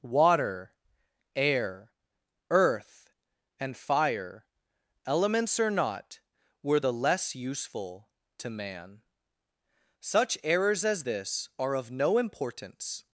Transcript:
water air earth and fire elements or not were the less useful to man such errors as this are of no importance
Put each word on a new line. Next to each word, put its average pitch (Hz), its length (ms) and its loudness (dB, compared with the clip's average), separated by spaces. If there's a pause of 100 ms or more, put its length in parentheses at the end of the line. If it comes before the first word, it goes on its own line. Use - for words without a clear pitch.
water 127 720 2 (640)
air 117 580 0 (560)
earth 160 640 0 (460)
and 135 180 -6
fire 113 720 -2 (580)
elements 214 540 2
or 220 120 2
not 131 500 -2 (420)
were 147 160 4
the 135 160 2
less 139 420 0
useful 110 720 -8 (280)
to - 120 -8
man 101 520 -8 (1000)
such - 440 0
errors 185 420 2
as 202 200 0
this 104 540 -4
are 135 180 -2
of 127 140 -4
no 143 300 2
importance - 840 -6 (140)